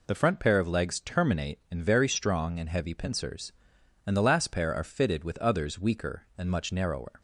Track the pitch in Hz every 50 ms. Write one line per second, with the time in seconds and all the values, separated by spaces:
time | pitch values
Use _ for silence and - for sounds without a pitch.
0 | _ - 101 - - 165 196 - - 117 104 98 87 85 85 87 90 87 - -
1 | _ - - 175 175 147 98 76 71 71 - _ _ _ 87 85 82 98 107 120
2 | 135 131 - - - 104 95 82 78 85 87 85 82 80 85 90 76 85 85 -
3 | - - - - 78 65 - - - - _ _ _ _ _ _ _ _ _ _
4 | _ 101 98 98 104 123 151 170 156 - - 92 82 80 - - 85 - - -
5 | 139 107 85 73 78 85 82 - - 117 107 85 73 76 - 87 92 113 110 -
6 | - 73 - - - _ _ - 90 90 92 85 - - 90 92 95 87 73 65
7 | 60 - _ -